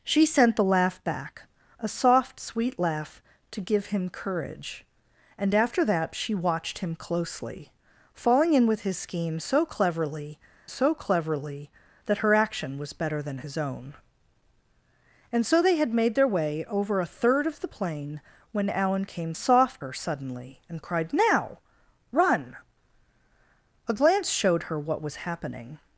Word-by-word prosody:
She 315 +1 +5
sent 255 -8 +5
the 215 - +3
laugh 185 -1 +2
back, - - -6 0.4
a 220 - -3
soft, 250 +3 +3
sweet 230 -2 -4
laugh 155 -3 -3 0.3
to 215 - -7
give 205 +2 -1
him 195 -3 -2
courage, 185 0 -7 0.5
and 200 0 -1
after 235 - +3
that 165 -7 0
she 220 - -3
watched 170 -4 -2
him 175 -5 -5
closely, 170 0 -6 0.4
falling 285 +7 +4
in 255 -4 +6
with 220 -1 +1
his 195 -4 -3
scheme 165 -3 -4
so 280 - +2
cleverly 155 - -3 0.3
so 280 +4 +1
cleverly 150 - -3 0.3
that 210 -1 0
her 215 -1 +5
action 215 -11 0
was 145 0 -8
better 155 -2 -3
than 140 -3 -8
his 145 +3 -10
own, 140 -2 -6 1.4
and 235 -1 +1
so 330 +1 +5
they 365 -2 +4
had 300 -7 0
made 230 0 +2
their 270 0 +5
way 160 - -2
over 200 -2 0
a - - -2
third 260 - +2
of 300 -2 -6
the 365 - -4
plain 150 - -7 0.3
when 205 -2 -1
Alan 195 0 0
came 165 -4 -7
soft 250 - +3
her 135 -4 -10
suddenly 130 -4 -7
and 165 -2 -10
cried, 165 -1 -3
"Now, 435 +8 +3 0.5
run!" 360 +2 +2 1.3
A 230 - 0
glance 330 - +4
showed 175 -4 +2
her 160 - -5
what 150 +1 -4
was 150 -1 -8
happening. 145 -5 -8
190 Hz, 155 wpm, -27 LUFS, 155-235 Hz, 1.4 s, in